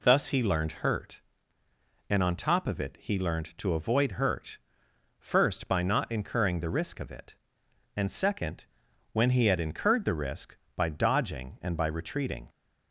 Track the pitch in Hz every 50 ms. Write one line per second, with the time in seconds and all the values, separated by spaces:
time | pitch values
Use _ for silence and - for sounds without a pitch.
0 | - 123 131 143 - - - 131 117 101 85 78 80 80 - - - 139 117 -
1 | - - - - _ _ _ _ _ _ _ _ _ _ _ _ _ _ _ _
2 | _ _ 101 95 92 90 87 - - 151 170 180 - - 90 - 73 69 - -
3 | - - 104 95 92 87 80 82 82 - - - - 95 85 80 80 110 120 139
4 | 143 127 98 87 135 123 69 - - - - - _ _ _ _ _ _ _ _
5 | _ _ _ _ _ - - 185 180 113 - - - - 92 90 90 92 104 127
6 | - - 117 107 101 - - 123 107 95 87 85 78 82 92 147 170 - - -
7 | 73 - 64 - - - - _ _ _ _ _ _ _ _ _ _ _ _ 214
8 | 202 196 - - - 202 196 - 175 156 85 - - _ _ _ _ _ _ _
9 | _ _ _ 110 117 127 127 127 120 104 92 82 82 78 78 - - 208 233 240
10 | 196 - 87 76 71 67 73 - - - - _ _ _ _ - 87 82 76 76
11 | 113 113 127 147 135 98 80 65 64 65 - - - 87 85 78 80 78 78 82
12 | - - - 143 143 113 71 58 58 - _ _ _ _ _ _ _ _